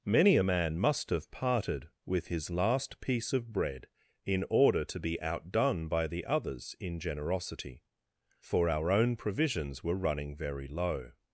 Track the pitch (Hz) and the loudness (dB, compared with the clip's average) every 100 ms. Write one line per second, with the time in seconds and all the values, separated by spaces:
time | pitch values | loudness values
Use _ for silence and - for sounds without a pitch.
0 | - 113 196 135 95 90 82 80 120 - | 4 6 6 6 4 2 2 2 2 0
1 | - 82 - - 127 123 - 73 - _ | -2 -2 -2 -6 0 0 0 -6 -8 _
2 | - 92 - 85 76 85 101 131 - - | -2 -2 0 -6 -2 0 2 0 -4 -8
3 | - 123 - 131 117 101 78 67 - _ | -2 -2 0 -4 -2 -2 0 -4 -14 _
4 | _ _ - 95 - 113 135 90 76 90 | _ _ 0 0 4 6 6 4 -2 -4
5 | 82 82 80 82 90 110 135 92 80 82 | -4 -2 -4 -4 -2 0 0 -2 0 0
6 | 80 85 - 151 101 64 - - 92 85 | 0 -4 -2 -4 -2 -8 -10 -8 -6 -4
7 | 85 73 76 90 - 82 71 64 _ _ | -4 -4 -2 -2 -4 -10 -12 -14 _ _
8 | _ _ _ _ - 104 85 78 82 101 | _ _ _ _ -2 2 4 2 2 4
9 | 120 120 107 104 156 87 71 67 85 95 | 2 0 -4 -2 -2 -2 -4 -4 -2 0
10 | 87 73 73 71 73 69 67 78 90 73 | 0 -2 -4 -6 -6 -6 -6 -4 -2 -4
11 | 60 _ _ | -8 _ _